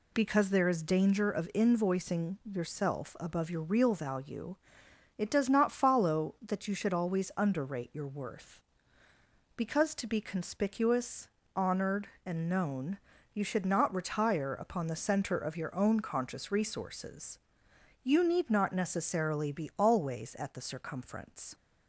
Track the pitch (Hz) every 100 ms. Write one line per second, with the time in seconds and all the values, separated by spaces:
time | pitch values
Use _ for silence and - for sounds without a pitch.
0 | _ - 214 214 196 196 175 170 156 185
1 | 196 196 208 - 165 202 233 233 208 180
2 | - 170 165 196 214 190 165 - 190 104
3 | 160 - 170 170 160 170 160 220 247 190
4 | 143 131 139 110 - 190 _ - - -
5 | _ - 214 285 254 277 294 - 262 262
6 | 180 156 156 - 214 - - 196 208 175
7 | 180 190 190 - 202 175 135 131 123 151
8 | 143 143 127 - - - _ _ _ _
9 | - _ _ _ _ - 220 285 311 -
10 | 214 220 - 185 - - 202 - 226 240
11 | 240 - - _ _ - 185 185 190 202
12 | 202 - 185 165 165 185 165 131 139 196
13 | _ - _ 208 202 214 185 196 285 185
14 | - - 220 175 139 - - 180 165 160
15 | - 196 196 180 156 170 160 180 214 220
16 | - 139 127 - - 208 214 - - -
17 | - - - - _ _ _ _ - _
18 | 254 302 349 349 - 214 190 180 175 170
19 | - 170 156 151 151 143 156 - 208 233
20 | 139 117 117 - 143 - - 131 - 127
21 | 120 98 - - - - _ _